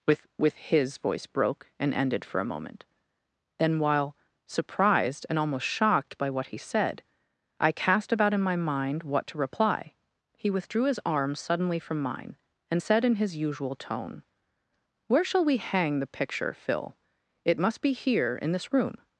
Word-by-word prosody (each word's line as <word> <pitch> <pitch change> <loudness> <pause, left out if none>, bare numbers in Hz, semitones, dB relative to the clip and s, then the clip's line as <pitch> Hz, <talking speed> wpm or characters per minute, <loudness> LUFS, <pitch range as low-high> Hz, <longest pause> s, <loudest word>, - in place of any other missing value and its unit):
with 150 0 +3
with" 155 -1 +3
His 140 -4 +3
voice - - -3
broke - - -1
and 140 0 0
ended 130 -2 0
for - - -2
a - - -1
moment - - -8 0.7
then 160 0 +3
while, 145 -2 +2 0.3
surprised 130 +5 +2
and 160 - 0
almost 145 -4 0
shocked 215 -9 +2
by 140 -1 -1
what 130 0 -3
he - - -10
said, - - -1 0.6
I 155 - +5
cast 185 +7 +2
about 210 -2 +4
in 200 - +2
my 185 -2 +1
mind 150 -2 -1
what 140 -2 -1
to - - -11
reply, 150 +10 0 0.4
he 210 - -1
withdrew 200 +5 0
his 280 -2 +1
arm 145 -3 0
suddenly 170 +3 -1
from 160 -2 -4
mine, 130 - -6 0.3
and 170 +1 +2
said 215 +6 +3
in 245 -2 +5
his 205 -7 -2
usual 145 -3 -3
tone, - - -8 0.8
"Where 280 +9 +5
shall 375 -1 +3
we 295 -5 +4
hang 175 - 0
the 135 - -2
picture, - - -3
Phil? - - -4 0.5
It 170 -1 +4
must 205 +6 +1
be 280 -2 +2
here 220 - +1
in 155 - 0
this 185 +9 -4
room. 265 - +2
160 Hz, 175 wpm, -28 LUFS, 145-210 Hz, 0.8 s, I